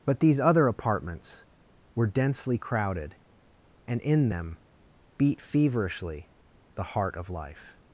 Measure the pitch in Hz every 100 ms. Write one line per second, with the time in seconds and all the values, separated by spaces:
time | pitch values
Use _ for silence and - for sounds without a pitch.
0 | - 131 160 139 139 165 135 107 117 101
1 | 85 80 - - - _ _ _ _ -
2 | 113 113 135 135 131 120 - 113 101 90
3 | 73 - _ _ _ _ _ _ - 120
4 | - 156 127 87 82 82 _ _ _ _
5 | _ - 143 - - 147 147 120 95 -
6 | 87 76 - _ _ _ _ - 92 113
7 | 95 - 90 87 73 73 - - _